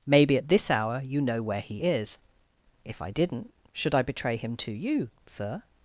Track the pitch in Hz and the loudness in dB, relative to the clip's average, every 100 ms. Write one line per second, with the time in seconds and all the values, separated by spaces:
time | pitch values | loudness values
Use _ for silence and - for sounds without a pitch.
0 | - 143 143 135 143 185 - 120 110 127 | 6 6 6 4 4 4 4 2 0 -4
1 | 131 143 131 117 107 101 - 104 175 135 | -4 -2 0 -2 -2 -4 -4 -4 -2 0
2 | 104 - _ _ _ _ _ _ - 107 | 0 -2 _ _ _ _ _ _ -16 -10
3 | 85 110 180 120 - _ _ - 151 139 | -6 -2 -2 -2 -10 _ _ -6 0 2
4 | 127 - 127 117 117 117 - 107 220 302 | 0 -2 -4 -4 -4 -6 -6 -6 -4 -2
5 | 127 _ - - 104 175 _ _ | -4 _ -10 -6 -6 -8 _ _